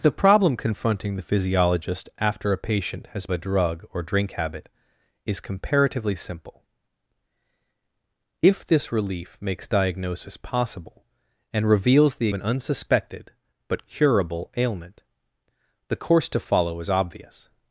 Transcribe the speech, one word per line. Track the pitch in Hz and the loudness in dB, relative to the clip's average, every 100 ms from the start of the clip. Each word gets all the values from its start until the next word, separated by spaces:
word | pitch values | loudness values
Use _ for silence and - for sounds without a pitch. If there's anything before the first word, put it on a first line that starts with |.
The | 151 | 2
problem | - 190 208 190 123 | 4 4 6 4 2
confronting | 113 107 113 104 104 | -2 0 0 0 -2
the | 98 - | -6 0
physiologist | 104 92 92 90 90 - 90 - _ | 0 2 2 2 2 -2 -8 -10 _
after | 107 - 104 | -4 -2 -2
a | 95 | -2
patient | - 104 - 98 - | -2 -2 -4 -10 -8
has | 104 - | -10 -4
a | 90 | -4
drug | 92 95 87 82 - | 0 0 0 -2 -8
or | 92 | -8
drink | 82 101 101 | -2 -2 -2
habit | - 80 78 - _ _ _ _ _ | -4 -6 -6 -16 _ _ _ _ _
is | - 98 | -6 -6
comparatively | - 95 - 143 139 127 107 | -6 -8 0 2 2 0 -4
simple. | 90 - 85 - _ _ _ _ _ _ _ _ _ _ _ _ _ _ _ _ _ _ _ | -4 -6 -10 -12 _ _ _ _ _ _ _ _ _ _ _ _ _ _ _ _ _ _ _
If | 175 196 | 4 4
this | - 156 - | 0 0 2
relief | 113 101 90 85 - | -2 -2 -6 -8 -8
makes | 101 92 | -6 -6
diagnosis | - 101 95 90 92 87 - - | 0 2 2 -2 -6 -6 -10 -16
possible | - 123 123 - 80 _ _ _ _ _ _ | -6 -2 -2 -6 -14 _ _ _ _ _ _
and | 110 107 | -2 4
reveals | 104 110 135 151 - | 4 6 6 4 2
the | 110 | -2
an | 101 | -2
unsuspected, | 107 131 - 143 - 117 - - - _ _ _ _ | -2 -4 -2 -6 0 -2 -2 -18 -18 _ _ _ _
but | 92 _ | -6 _
curable, | - 147 113 85 85 90 - | 0 2 2 0 -6 -6 -2
ailment, | 123 95 85 - _ _ _ _ _ _ _ _ _ | -2 -4 -10 -20 _ _ _ _ _ _ _ _ _
the | - | -8
course | - 165 - | 2 0 2
to | - | -6
follow | - 95 85 85 | 0 0 0 -4
is | 85 | -2
obvious. | 95 92 - - - - _ _ | -2 -2 -8 -20 -20 -20 _ _